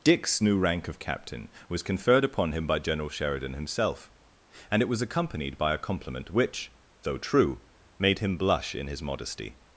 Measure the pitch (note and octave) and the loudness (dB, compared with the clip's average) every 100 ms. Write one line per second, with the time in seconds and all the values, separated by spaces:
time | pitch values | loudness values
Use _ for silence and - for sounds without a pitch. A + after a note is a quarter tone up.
0 | - E3+ - - G#2+ G2 F2+ F2 E2 D#2 | 6 4 2 2 4 4 2 0 -6 -8
1 | - C#2+ - A#1 - - - F2 - F#2+ | -6 -8 -8 -12 -14 -18 -8 -6 -2 0
2 | - C3 C3+ - E2 D#2+ D#2+ D#2 D#2+ D#2 | 4 4 4 0 0 0 0 0 0 -4
3 | D2+ - D2 C#2 C2 C2+ D2+ - G#2+ C2+ | -4 -4 -4 -2 -6 -6 -6 -2 -2 -2
4 | - - _ _ _ - - G#2+ A2+ A2+ | -14 -20 _ _ _ -20 -2 0 2 0
5 | A#2 E3+ E3+ D#2+ C#2 C2 D2+ D2+ - F#2 | -2 -2 -4 -4 -6 -2 0 0 -2 -6
6 | - B1+ C#2 F#2+ B2 - - - _ _ | -6 -8 -2 0 0 -2 -12 -18 _ _
7 | - C2+ - C#3 E2 B1+ - _ - _ | -6 -6 2 4 4 0 -14 _ -20 _
8 | G2 F#2+ G2 F2+ F#2+ F2+ - - C#2 C#2+ | 2 4 0 0 2 2 0 -6 -6 -6
9 | D2 C2 A#1+ - G#1+ A#1 _ | -6 -6 -8 -10 -12 -14 _